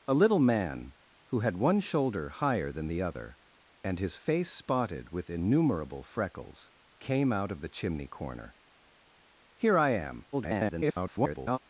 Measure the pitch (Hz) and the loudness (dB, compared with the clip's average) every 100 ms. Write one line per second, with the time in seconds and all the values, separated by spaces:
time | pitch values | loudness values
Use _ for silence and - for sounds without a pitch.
0 | - 139 214 196 127 113 87 62 64 - | 2 4 6 6 6 4 0 -4 -10 -16
1 | - _ - 123 113 90 135 202 - 160 | -20 _ -4 0 0 2 2 2 2 0
2 | 131 98 71 - 143 113 71 71 78 85 | 0 -2 -6 -2 0 0 -2 -4 -4 -2
3 | 90 62 57 - _ _ _ _ 95 90 | -2 -4 -12 -16 _ _ _ _ -6 -2
4 | 92 - - 160 175 - - 127 113 73 | -2 -2 -2 -2 -2 -8 -2 0 0 -4
5 | 62 87 - 85 90 143 156 87 73 69 | -6 -8 -4 -2 4 4 4 2 -4 -10
6 | - - 95 - 58 - - - _ _ | -8 -4 -4 -6 -14 -16 -20 -20 _ _
7 | - 135 139 101 98 85 78 - 95 78 | -2 0 2 0 -2 -4 -8 -6 -4 -4
8 | 69 - 71 60 57 - _ _ _ _ | -6 -8 -8 -8 -14 -20 _ _ _ _
9 | _ _ _ _ _ _ 226 180 143 110 | _ _ _ _ _ _ 4 6 6 2
10 | 73 62 - 139 92 104 104 82 147 90 | -2 -10 -6 -4 0 0 0 0 -2 -2
11 | 92 - 147 - 67 127 | -6 -2 -2 -2 -4 -4